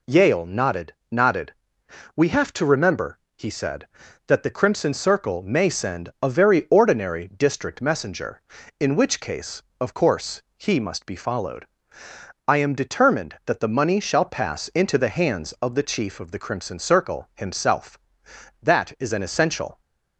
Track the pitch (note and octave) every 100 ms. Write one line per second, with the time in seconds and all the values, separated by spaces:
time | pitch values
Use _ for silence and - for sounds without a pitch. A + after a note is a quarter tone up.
0 | - D3 F#3+ F#2 E2+ G2+ C3 F#2 D#2+ _
1 | _ A#2 B2 F#2+ D#2 _ _ _ _ -
2 | - - E3 B3+ C#4+ - D3 C3+ F3+ C3+
3 | D2 - _ _ A2+ - E2 C#2+ - _
4 | - _ - C#3+ - - G3+ G3+ D#3 C#3
5 | F#3 G3 A2 F2 F#2+ C#3+ F#3+ - G#2 F2
6 | F2 _ C3+ B2+ G3+ F3 - F3+ A3+ B2+
7 | F#2+ E2+ F2 G2+ C#3+ - F2 - C3+ D#3+
8 | G#2 F2+ A1+ - _ - - _ C#3 D3+
9 | C4+ - - D2+ - - _ _ B2+ -
10 | E3 F#2 - - _ _ - E3+ G2+ -
11 | - F2+ - B2 F2 A#1+ - _ _ -
12 | - - - _ - D3 C#3+ C3+ C3+ -
13 | C4 C#3+ D#2+ - - A2 A2 A#2 D3+ G3
14 | - C#3 B2+ - F#2 D2+ - D#3+ G3 C3+
15 | C3 D#3+ F3 F#2+ D#2 - B2 B2 C#3+ -
16 | G2+ - F2+ G2 - G2+ - F2+ - F3+
17 | - D#2+ - - G2 - B2+ F#2 - _
18 | _ _ _ - - _ B2+ E3 F#2 -
19 | A#2+ G#2 F#2+ - D#3+ - - - _ _
20 | _